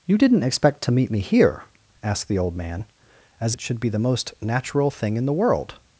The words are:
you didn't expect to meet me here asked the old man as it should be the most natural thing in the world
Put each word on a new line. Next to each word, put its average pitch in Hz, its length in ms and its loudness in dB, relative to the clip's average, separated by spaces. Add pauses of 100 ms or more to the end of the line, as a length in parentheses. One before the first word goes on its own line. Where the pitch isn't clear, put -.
you 196 120 2
didn't 240 260 4
expect 139 400 2
to - 80 0
meet 123 200 2
me 107 80 0
here 156 440 2 (400)
asked 104 240 -4
the 101 100 -2
old 90 180 -2
man 87 300 -8 (540)
as 117 160 -2
it 120 100 -8
should 117 200 -6
be 123 80 -2
the 107 100 -2
most 123 420 -2
natural 127 500 -2
thing 107 260 -4
in 120 80 -2
the 139 80 -2
world 156 480 -2 (200)